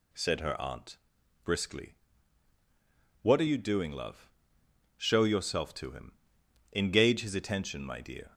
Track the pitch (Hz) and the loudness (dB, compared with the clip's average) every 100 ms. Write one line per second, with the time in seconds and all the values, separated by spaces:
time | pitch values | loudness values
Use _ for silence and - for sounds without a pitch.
0 | _ - - 78 78 - 67 62 - - | _ -6 -2 0 -2 -4 -6 -8 -14 -20
1 | _ _ _ _ - 85 - - - _ | _ _ _ _ -2 -2 -2 -10 -14 _
2 | _ _ _ _ _ _ _ _ _ _ | _ _ _ _ _ _ _ _ _ _
3 | _ _ 104 139 156 139 104 101 82 69 | _ _ 4 4 4 0 0 0 -2 -6
4 | 57 - - _ _ _ _ _ _ _ | -10 -12 -20 _ _ _ _ _ _ _
5 | - 113 110 104 - 87 76 - 65 60 | 2 4 4 2 0 -4 -6 -10 -12 -12
6 | - _ _ _ _ _ _ 101 98 101 | -18 _ _ _ _ _ _ -2 4 6
7 | 117 117 110 98 - 98 95 73 67 62 | 6 4 -2 -6 -4 -4 -4 -8 -8 -10
8 | 64 65 - | -10 -14 -14